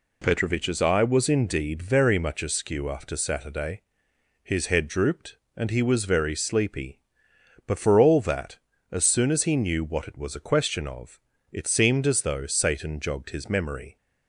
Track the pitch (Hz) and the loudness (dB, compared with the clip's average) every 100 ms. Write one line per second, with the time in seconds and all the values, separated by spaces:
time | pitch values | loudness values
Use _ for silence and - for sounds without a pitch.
0 | _ _ - 87 87 82 - 82 82 95 | _ _ 0 0 0 -2 -2 0 2 4
1 | 117 131 127 147 110 82 76 80 90 135 | 4 2 2 2 2 0 -2 -6 0 4
2 | 131 98 80 - 78 - - 76 69 67 | 4 4 0 -4 -6 -6 -4 -6 -4 -6
3 | - - - 76 73 76 76 92 _ _ | -8 -6 -4 -4 -6 -6 -6 -8 _ _
4 | _ _ _ _ - 95 - 87 76 95 | _ _ _ _ -4 -4 2 0 0 0
5 | 113 175 - _ _ - 113 117 120 123 | 0 0 -12 _ _ -6 -2 0 2 0
6 | 98 87 78 76 - 110 104 80 67 - | 2 0 0 -4 0 0 0 -4 -12 -14
7 | _ _ _ _ _ - - 101 110 104 | _ _ _ _ _ -20 -6 0 6 8
8 | 139 160 95 65 - - _ _ _ 92 | 8 6 2 -4 -8 -18 _ _ _ -2
9 | - - 127 151 - 147 95 80 80 78 | 0 2 2 0 0 0 0 0 -2 -4
10 | - - 73 71 - 151 - - 71 62 | -6 -10 -10 -10 0 0 0 -6 -6 -10
11 | 60 - _ _ _ 98 - - 113 135 | -16 -20 _ _ _ -10 -4 2 4 4
12 | 139 123 - 69 69 - 85 76 80 78 | 0 0 -2 -6 -4 -2 -2 -2 -6 -6
13 | 85 69 - 76 69 101 78 67 64 _ | -6 -6 -8 -10 -4 -4 -4 -8 -12 _
14 | _ _ | _ _